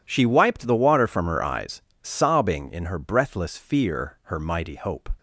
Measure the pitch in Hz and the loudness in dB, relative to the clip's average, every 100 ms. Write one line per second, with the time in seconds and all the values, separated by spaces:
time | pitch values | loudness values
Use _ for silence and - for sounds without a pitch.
0 | - - 117 135 220 - 120 117 135 151 | -4 0 4 4 4 0 0 4 6 4
1 | 113 - 85 82 71 60 50 - _ _ | 2 0 -2 -2 -2 -4 -8 -14 _ _
2 | - - 147 160 98 76 69 85 85 90 | -14 0 2 2 0 -2 -6 -8 -6 -6
3 | 71 113 139 98 82 - _ 143 110 71 | 0 0 0 -4 -6 -8 _ 0 0 -2
4 | 64 _ - 82 78 85 80 71 101 73 | -8 _ -8 -6 -4 -4 -6 -8 -8 -8
5 | - - | -6 -6